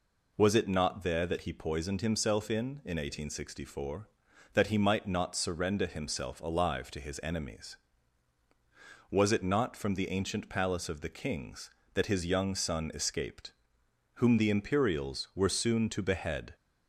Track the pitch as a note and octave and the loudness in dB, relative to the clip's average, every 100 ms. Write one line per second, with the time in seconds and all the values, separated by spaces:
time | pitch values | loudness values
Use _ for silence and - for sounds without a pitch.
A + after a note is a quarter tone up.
0 | _ _ _ - G#2 A2 G2 F#2 F2+ G2+ | _ _ _ 4 6 6 4 4 2 2
1 | F2+ E2 F2 E2+ - D#2+ E2 D#2+ E2+ G2 | 0 2 0 -2 -4 -6 -2 -2 -2 0
2 | A2+ G#2+ A2+ G#2+ - A2 B2+ C#3+ G2+ E2 | 0 2 2 0 0 -2 -2 -8 -6 -4
3 | C#2+ - D2 - D2 - C#2 - C#2 E2 | -4 -6 -8 -8 -10 -10 -10 -6 -6 -6
4 | G#2+ _ _ - - A2 G2+ G#2+ G2+ A2 | -12 _ _ -20 -2 2 4 4 4 4
5 | G2 F2+ F2 - - E2 F2+ G2+ F2+ - | 0 0 0 -2 -4 -2 -2 0 -2 -4
6 | D2 - C2 B1+ D#2 E2 F2 C2 - - | -6 -6 -6 -6 -2 2 2 0 -8 -10
7 | C#2 C#2+ D2+ E2+ B1+ G#1+ - - _ _ | -10 -8 -4 -4 -6 -12 -18 -20 _ _
8 | _ _ _ _ _ _ _ _ - - | _ _ _ _ _ _ _ _ -20 -20
9 | _ F#2 G2+ A2+ F#2 G2+ B2 - G#2+ F#2+ | _ 4 4 4 4 2 0 -2 -2 0
10 | F#2 F#2+ F#2+ G#2+ - G#2 F#2 F2 - D#2 | 0 -2 -2 -6 -6 -2 0 -2 -4 -8
11 | E2+ - C#3 E2 A1+ G1+ - _ _ - | -8 -8 -6 -6 -8 -14 -18 _ _ -2
12 | F#2 G2 E2+ F#2 F#2+ F#2 - E2 D#2+ D2+ | 2 0 2 2 2 -2 -2 -2 -2 -4
13 | - - B1+ - - _ _ _ _ _ | -4 -4 -6 -10 -20 _ _ _ _ _
14 | _ - A#2+ A#2 G#2+ G#2 - D3 B2 D2+ | _ 2 4 6 4 2 2 2 2 2
15 | C2+ C2 - - F#2+ - A#2 A2+ A2 - | -2 -6 -10 0 2 2 2 2 2 0
16 | F#2+ F#2 F2 C#2 A#1 - _ _ | -2 -2 -2 -4 -6 -18 _ _